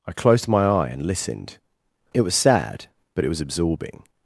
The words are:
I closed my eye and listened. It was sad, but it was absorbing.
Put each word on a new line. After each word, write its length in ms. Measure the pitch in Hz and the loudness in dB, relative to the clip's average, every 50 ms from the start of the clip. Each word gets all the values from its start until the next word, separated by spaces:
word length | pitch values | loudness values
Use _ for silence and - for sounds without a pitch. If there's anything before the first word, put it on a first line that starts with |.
| _ | _
I 60 | - 87 | -12 -12
closed 340 | - - 123 113 117 - | 2 4 4 4 4 2
my 180 | 113 110 101 101 | 2 2 4 4
eye 220 | 98 101 92 76 | 4 2 0 0
and 180 | 60 64 67 71 | -2 -6 -6 -4
listened. 520 | 87 92 - - - 57 50 50 - - _ _ _ _ _ _ _ _ _ _ _ - | -4 -4 -4 -6 -8 -8 -10 -12 -16 -20 _ _ _ _ _ _ _ _ _ _ _ -2
It 80 | 127 | -2
was 140 | 113 87 92 | 0 0 0
sad, 520 | - - 139 127 92 62 53 50 - - _ _ _ _ _ _ | 2 4 4 4 4 0 -4 -12 -14 -18 _ _ _ _ _ _
but 80 | - - | -2 -2
it 60 | 71 | -2
was 120 | 85 78 | -2 -4
absorbing. 640 | 76 67 67 82 85 85 82 76 - - - - _ _ _ _ _ | -6 -6 -2 -2 0 0 -2 -4 -6 -14 -14 -20 _ _ _ _ _